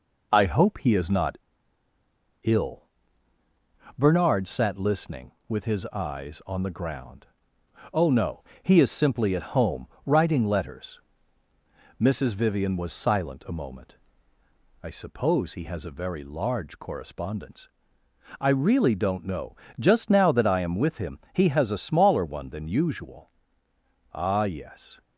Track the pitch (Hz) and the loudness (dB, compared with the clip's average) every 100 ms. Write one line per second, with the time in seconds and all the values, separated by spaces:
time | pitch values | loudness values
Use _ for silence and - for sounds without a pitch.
0 | _ _ _ 104 98 104 202 - 131 104 | _ _ _ 4 4 4 4 4 2 2
1 | 82 95 76 - _ _ _ _ _ _ | 2 0 0 -4 _ _ _ _ _ _
2 | _ _ _ _ 110 110 69 62 _ _ | _ _ _ _ 0 0 0 -8 _ _
3 | _ _ _ _ _ _ _ _ - - | _ _ _ _ _ _ _ _ -20 2
4 | 147 170 175 101 95 - 107 95 98 101 | 4 6 4 2 -2 -2 -2 0 -2 -2
5 | - 69 67 _ _ 110 113 104 95 104 | -6 -14 -14 _ _ -6 -2 -4 -4 -6
6 | 82 69 71 76 - 92 95 87 85 69 | -6 -6 -10 -14 -8 -4 -4 -4 -6 -8
7 | 65 62 _ _ _ _ _ - - 156 | -12 -20 _ _ _ _ _ -20 -4 2
8 | 170 123 87 - _ - - 190 131 - | 4 4 2 -4 _ -8 4 6 6 2
9 | 147 123 104 90 - 135 107 65 64 _ | 0 2 0 -2 -2 0 0 -2 -12 _
10 | - 151 165 151 107 101 76 64 - - | 0 2 4 2 2 0 -2 -12 -18 -20
11 | _ _ _ _ _ _ _ _ - _ | _ _ _ _ _ _ _ _ -20 _
12 | 123 131 131 101 113 101 95 92 87 - | 2 2 -2 0 -2 0 -2 -2 -6 -4
13 | 123 104 76 67 - 82 69 65 62 - | 0 0 -2 -10 -10 -8 -8 -12 -20 -20
14 | _ _ _ _ _ _ _ _ 85 - | _ _ _ _ _ _ _ _ -14 -12
15 | 85 - 135 170 85 - 85 85 85 71 | -14 -4 0 0 -2 -8 -8 -8 -10 -8
16 | 90 80 69 76 104 120 78 - - 71 | -8 -8 -10 -6 -4 -4 -8 -14 -12 -10
17 | - - 87 107 73 - - _ _ _ | -12 -8 -6 -6 -10 -18 -20 _ _ _
18 | _ _ - - 139 139 156 269 175 98 | _ _ -20 -2 0 2 4 4 2 2
19 | 101 92 95 90 65 - - - 117 233 | 0 -2 -4 -6 -8 -14 -20 0 2 2
20 | - 196 185 120 104 92 87 90 156 - | 4 4 4 4 2 2 0 0 -2 -2
21 | 82 69 _ - 185 127 110 101 - 165 | -8 -8 _ 0 2 2 0 -4 -2 2
22 | 202 135 82 71 67 78 78 107 170 120 | 4 2 -2 -6 -8 -8 -2 0 0 -4
23 | 67 - - _ _ _ _ _ _ _ | -12 -18 -20 _ _ _ _ _ _ _
24 | _ - 90 101 104 76 64 - - - | _ -4 -2 0 0 -4 -12 -18 -20 -20
25 | _ | _